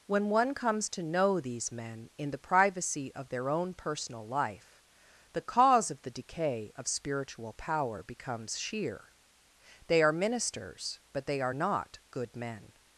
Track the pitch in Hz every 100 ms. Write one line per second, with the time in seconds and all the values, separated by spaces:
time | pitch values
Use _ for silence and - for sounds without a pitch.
0 | - 202 208 214 254 277 247 214 202 -
1 | 160 175 196 190 131 120 - 117 113 113
2 | 113 - 147 139 - 180 196 185 - 151
3 | 135 - 131 123 131 156 180 180 - 151
4 | - 117 107 139 120 98 - - _ _
5 | - - _ 170 - 233 269 254 160 143
6 | 131 127 - 170 156 117 104 - 123 -
7 | 143 139 135 - 113 - - 156 131 101
8 | 92 120 - 113 110 - - 220 151 98
9 | - _ _ _ _ _ - - - 165
10 | 156 160 208 240 - - 95 - - -
11 | _ 143 135 139 127 127 180 151 - -
12 | _ 135 120 120 120 107 110 _ _